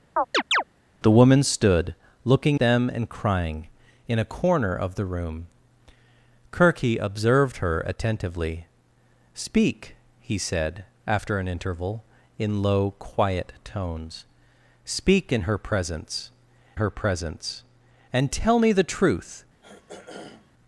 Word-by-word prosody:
The 110 - +6
woman 130 +5 +9
stood 105 -10 +2 0.3
looking 140 +3 +3
them 120 0 +3
and 115 -1 -4
crying, 85 -7 -3 0.4
in 115 -2 -1
a 110 - +1
corner 170 - 0
of 95 -1 -5
the 105 -3 -3
room. 85 -2 -7 1.1
Kirke 135 -11 +3
observed 115 +6 +2
her 80 -3 -2
attentively. 90 -5 -5 0.7
"Speak," - - -1 0.2
he - - -5
said, 80 +5 -3 0.2
after 105 -1 -1
an 95 -1 -4
interval, 90 +4 -6 0.3
in 105 -2 -2
low, 100 0 +2
quiet 95 -5 -2
tones. 80 -4 -9 0.6
"Speak 185 -6 +2
in 115 - +1
her 110 -1 -1
presence 90 +3 -5 0.4
her 110 -1 -1
presence; 95 +1 -5 0.5
and 130 +1 +1
tell 230 +2 +3
me 225 -1 +5
the 190 -2 +4
truth." 120 -5 -1
105 Hz, 110 wpm, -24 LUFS, 90-120 Hz, 1.1 s, woman